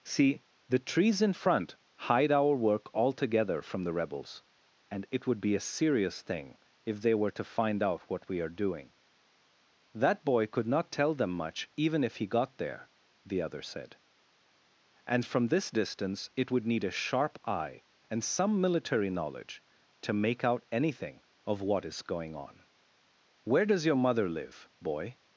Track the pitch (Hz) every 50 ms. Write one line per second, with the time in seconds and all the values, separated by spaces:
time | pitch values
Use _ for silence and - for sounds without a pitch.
0 | _ - - - 139 135 139 - _ _ _ _ _ - 123 127 - - - 165
1 | 190 226 208 185 214 208 180 - - 190 160 107 87 - - _ _ _ _ -
2 | - - 120 123 147 147 143 143 143 147 147 127 113 107 104 107 _ - - 107
3 | 117 135 135 - 143 113 113 110 110 95 87 76 - - - 90 90 87 82 85
4 | 82 76 73 69 65 - - - _ _ _ _ _ _ _ _ _ _ 107 98
5 | 95 _ - 127 - 127 120 104 101 104 101 101 - - - - 160 156 143 117
6 | 98 90 - - - - 92 80 69 65 60 _ _ _ _ _ _ 110 107 104
7 | 104 117 113 107 104 101 - - 101 - - - 113 110 104 98 104 98 87 80
8 | - - 95 87 - - 95 87 82 80 85 92 101 98 87 76 67 - _ _
9 | _ _ _ _ _ _ _ _ _ _ _ _ _ _ _ _ _ _ _ 107
10 | 123 160 202 208 _ 143 127 113 107 107 - 123 110 113 131 156 170 _ - -
11 | 143 151 160 135 113 90 90 87 80 80 - - - _ _ - 151 160 156 156
12 | 131 110 - - 110 95 - 117 131 - _ - 87 71 60 58 - _ _ _
13 | _ _ _ _ _ 95 98 90 82 76 76 71 - - - 78 64 - - _
14 | _ _ _ _ _ _ _ _ _ _ _ _ _ _ _ _ _ _ _ _
15 | _ - 120 123 120 - - 131 120 113 156 190 98 - - 110 98 - - -
16 | 104 95 98 - - - _ - 127 - 127 127 107 113 117 110 101 92 - -
17 | - - - 127 143 151 _ - - 113 104 87 78 71 65 - _ _ _ _
18 | _ _ 113 113 110 - - - 185 208 214 190 185 185 175 160 - - 139 113
19 | 101 95 92 90 80 73 65 62 - - - - _ _ _ _ _ _ _ _
20 | - - 107 104 104 110 120 - - 120 123 120 _ _ - 117 147 165 127 -
21 | 90 73 - - _ _ _ _ _ - 104 98 98 98 104 92 85 80 - -
22 | - - 95 85 82 80 78 76 69 - - - - _ _ _ _ _ _ _
23 | _ _ _ _ _ _ _ _ _ 107 123 165 208 208 208 180 151 160 147 131
24 | 127 127 120 113 101 90 80 80 67 - - - - _ _ _ - 78 76 76
25 | 85 117 123 _ _ _ _